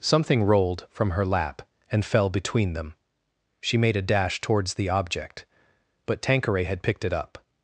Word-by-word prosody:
Something 150 -8 +4
rolled 95 -4 +3
from 110 -4 -1
her 100 +4 0
lap 90 -7 -1 0.3
and 110 -1 +2
fell 100 -1 +2
between 100 -1 0
them. 80 -1 -8 0.7
She - - +1
made 115 -1 +3
a 100 - +1
dash 95 -2 +1
towards 100 -4 0
the 100 -3 -3
object. 95 -2 -3 0.6
But - - -3
Tanqueray 120 -8 +2
had 90 0 -5
picked - - -2
it - - -1
up. - - -6
100 Hz, 175 wpm, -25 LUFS, 90-110 Hz, 0.7 s, Something